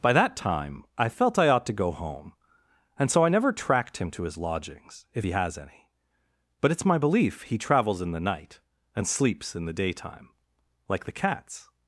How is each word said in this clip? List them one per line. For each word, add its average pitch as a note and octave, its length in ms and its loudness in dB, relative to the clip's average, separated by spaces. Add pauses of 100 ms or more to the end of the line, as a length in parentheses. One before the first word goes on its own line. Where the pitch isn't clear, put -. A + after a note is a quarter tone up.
By B2 120 4
that F#3 220 4
time D2 480 -4 (140)
I A#2 120 2
felt A#3+ 280 0
I E3+ 100 4
ought C3 200 4
to A2 60 -4
go G2 180 0
home, D2+ 420 -10 (640)
and C#3 140 0
so E3 120 6
I E3 60 4
never A3+ 220 2
tracked - 460 -2
him F2 140 -4
to - 120 -8
his D#2+ 140 -6
lodgings, D#2+ 760 -8
if A2 120 -4
he F#2 80 -2
has F2+ 260 -2
any. - 320 -18 (720)
But C#3+ 100 4
it's - 140 -4
my F3+ 120 4
belief D3+ 460 2
he A#2 140 -4
travels G#2+ 440 2
in F2 100 -2
the E2 80 -4
night, F2+ 420 -6 (340)
and G2+ 120 -2
sleeps - 480 -2
in E2+ 100 -6
the E2 80 -6
daytime, F2+ 580 -6 (560)
like F#2+ 180 -2
the - 60 -8
cats." - 580 -6 (180)